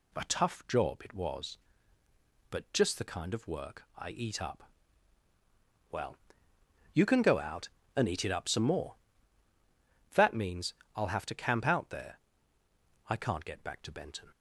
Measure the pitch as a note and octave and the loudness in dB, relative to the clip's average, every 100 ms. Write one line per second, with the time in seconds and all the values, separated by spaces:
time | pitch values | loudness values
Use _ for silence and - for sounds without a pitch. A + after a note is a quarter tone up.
0 | _ - D3 - F3 - - B2 D#2+ - | _ -8 -4 2 2 0 2 4 4 0
1 | - G2 E2+ C#2 - - _ _ _ _ | -12 -4 -4 -4 -10 -14 _ _ _ _
2 | _ _ _ _ _ E2+ - - - - | _ _ _ _ _ -8 -4 2 2 2
3 | - F2+ E2 A2 - D2+ C#2 - - - | -6 -6 -6 -6 -4 -6 -6 -12 -20 -12
4 | F2 - A#2 - D2+ - - _ _ _ | -12 -6 -6 -4 -6 -8 -18 _ _ _
5 | _ _ _ _ _ _ _ _ _ D#2 | _ _ _ _ _ _ _ _ _ -6
6 | C#2 - _ - _ _ _ _ - D3+ | -6 -12 _ -20 _ _ _ _ -2 2
7 | G#3 B3+ G3+ G#2 D2+ E2 - _ _ - | 4 6 6 4 0 -6 -10 _ _ 2
8 | A2 F2+ G2+ F2 - - A#2+ F3 - - | 2 2 0 -2 0 2 4 2 -2 -12
9 | _ _ _ _ _ _ _ _ _ _ | _ _ _ _ _ _ _ _ _ _
10 | _ - - A2+ G2 F2+ - - - - | _ 4 4 4 -2 -2 -6 -8 -12 -4
11 | G2+ G2+ - - - A#2 B2+ E3+ - C#2 | -2 -2 -4 -4 0 2 2 0 -2 -10
12 | C2 - _ _ _ _ _ _ _ _ | -10 -16 _ _ _ _ _ _ _ _
13 | - A2+ - E2 - D2+ D2 C#2 - D#2 | -4 -2 0 -2 -4 -10 -10 -10 -12 -12
14 | C#2+ - E2+ _ | -12 -14 -16 _